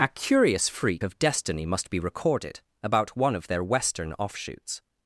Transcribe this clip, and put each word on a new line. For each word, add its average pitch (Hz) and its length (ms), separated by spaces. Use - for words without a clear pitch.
A 135 60
curious 196 600
freak 98 380
of - 180
destiny 85 460
must 90 240
be 92 100
recorded 98 600
about 110 340
one 131 180
of 85 120
their 90 160
western 92 560
offshoots. - 640